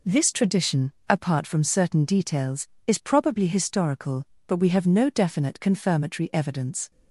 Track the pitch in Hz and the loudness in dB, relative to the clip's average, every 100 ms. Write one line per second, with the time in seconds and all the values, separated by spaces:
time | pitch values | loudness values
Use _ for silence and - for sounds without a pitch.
0 | 190 226 - - 202 196 - 139 131 _ | 2 2 2 0 0 2 0 0 -2 _
1 | - 202 - 151 - 160 147 196 180 160 | -2 0 2 0 0 -2 0 0 2 2
2 | 147 196 - 147 131 135 - - - 220 | 2 0 0 -2 -2 -6 -10 -8 -4 -2
3 | - 285 294 208 185 190 - 196 165 139 | 2 2 2 0 0 0 -2 -2 -2 -2
4 | 139 131 - - - 180 185 190 180 190 | -4 -4 -6 -18 -6 0 2 2 2 2
5 | 277 - 180 - 135 - 196 190 196 160 | 2 0 0 0 -4 -2 -2 0 0 0
6 | 151 - 165 165 143 135 127 - - _ | -2 -6 -2 -2 -2 -6 -8 -8 -12 _
7 | _ | _